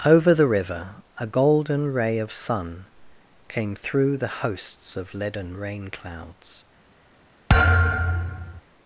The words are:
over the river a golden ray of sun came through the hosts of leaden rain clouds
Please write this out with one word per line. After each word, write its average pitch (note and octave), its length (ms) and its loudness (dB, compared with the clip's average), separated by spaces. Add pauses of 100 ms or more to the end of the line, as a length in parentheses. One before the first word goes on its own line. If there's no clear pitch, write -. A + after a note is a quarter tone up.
over E3 300 8
the D#3 140 6
river F#2 480 -2 (240)
a A#2 80 -6
golden D3 640 2
ray A2+ 240 0
of A2 160 -4
sun F2+ 520 -6 (640)
came G#2 280 -4
through C#3 420 -2
the B2 240 -6
hosts - 560 -8
of F2+ 160 -10
leaden G2+ 440 -6
rain G2+ 320 -8
clouds - 760 -14 (2250)